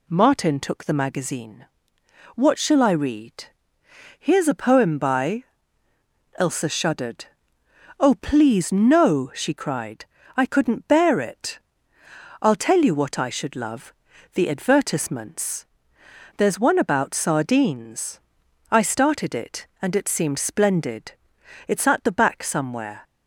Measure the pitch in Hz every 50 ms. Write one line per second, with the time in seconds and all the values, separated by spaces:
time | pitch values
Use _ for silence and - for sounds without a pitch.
0 | _ _ 175 170 214 262 277 - - 165 143 139 - - - _ - - 156 143
1 | 135 135 117 139 131 - 143 123 113 110 101 117 131 _ _ _ _ _ _ _
2 | _ _ _ _ - - - - 247 302 - - - - 302 277 254 214 180 151
3 | 143 131 113 104 110 135 _ - - - _ _ _ _ _ _ _ _ - -
4 | - - - _ _ - 349 392 339 311 208 - - 247 262 269 226 170 151 143
5 | 147 135 131 131 131 156 208 240 - _ _ _ _ _ _ _ _ _ _ _
6 | _ _ _ _ _ _ _ - 185 160 - - - 151 - - - 165 151 -
7 | 127 117 113 - - _ _ _ _ _ _ _ _ _ _ _ - - - -
8 | - 285 233 _ - - 277 302 302 277 226 190 165 - 190 196 214 240 311 339
9 | 330 233 156 139 127 135 - - - - 151 - - 151 135 123 113 107 110 _
10 | - _ _ _ _ - - - 269 - - 277 262 - 220 - - - 294 320
11 | 349 339 254 160 120 107 - _ - - - - _ _ _ _ _ _ _ _
12 | _ - - - - - - - - 214 214 - - - 370 359 302 233 156 143
13 | 143 131 - - 131 123 - - - 143 - 127 117 110 113 123 - - _ _
14 | _ _ _ - - _ _ - 175 - 151 - - - 269 294 - - - 151
15 | - - 147 120 110 101 - - - - - - - _ _ _ _ _ _ _
16 | _ - - - - - _ - 208 202 180 196 220 294 370 370 214 - 147 135
17 | 139 - - - - 185 156 151 156 - 160 180 190 175 135 120 113 113 113 -
18 | - - - _ _ _ _ _ _ _ _ _ _ _ - 226 220 - - -
19 | 269 302 294 - - 156 - 120 110 - - - - _ _ _ - 185 175 202
20 | - - - - 175 147 139 - - - - - 208 202 190 170 147 127 113 110
21 | _ - - _ _ _ _ _ _ - - - - - 208 - - 277 277 -
22 | _ - 180 - 233 190 - _ - - - 156 135 127 120 117 110 104 104 104
23 | - _ _ _ _